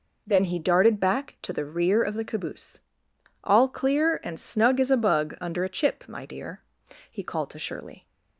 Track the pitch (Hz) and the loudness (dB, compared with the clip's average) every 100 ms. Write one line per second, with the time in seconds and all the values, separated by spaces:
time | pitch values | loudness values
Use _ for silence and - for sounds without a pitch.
0 | _ _ - 196 190 175 175 175 214 208 | _ _ 0 2 2 0 2 4 4 4
1 | 185 226 285 _ - - 147 165 175 214 | 0 0 -4 _ -6 -6 -4 0 2 2
2 | 220 214 220 214 165 - - - _ _ | 0 -4 -4 -4 -4 -6 -8 -10 _ _
3 | _ _ - _ - 214 262 - 269 285 | _ _ -20 _ 2 4 4 0 0 2
4 | 320 320 175 160 - 214 233 262 254 254 | 2 0 -6 -4 -2 2 4 4 2 2
5 | 220 156 151 - 175 170 185 - 294 - | 2 2 0 -6 -4 -2 -4 0 -2 -2
6 | - 165 131 135 151 185 _ _ _ - | -12 -12 -10 -10 -10 -12 _ _ _ -20
7 | - - 175 165 147 156 - - 78 - | -10 -8 -4 -4 -4 -6 -8 -8 -10 -16
8 | _ _ _ | _ _ _